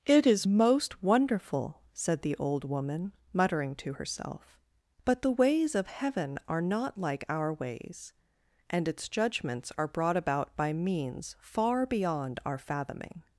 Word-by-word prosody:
"It 295 +1 +9
is 205 -6 +6
most 225 +6 +4
wonderful!" 200 - +2
said 165 -4 0
the 145 -2 -2
old 140 -1 -2
woman, 145 +7 -4 0.2
muttering 170 -8 +2
to 140 - -7
herself; - - -8 0.5
"but 250 0 +3
the 270 - +3
ways 290 +5 +4
of 195 0 0
Heaven 180 - -3
are 165 +1 0
not 210 +7 -1
like 145 -7 -3
our 155 0 -1
ways, 125 -6 -9 0.6
and 170 -1 0
its 160 0 -4
judgments 220 - -2
are 155 0 0
brought 165 +3 0
about 140 -5 -1
by 150 0 0
means 160 -6 -3
far 245 +4 +1
beyond 160 - -1
our 140 -2 -3
fathoming. 145 +4 -7
170 Hz, 150 wpm, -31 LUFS, 145-225 Hz, 0.6 s, It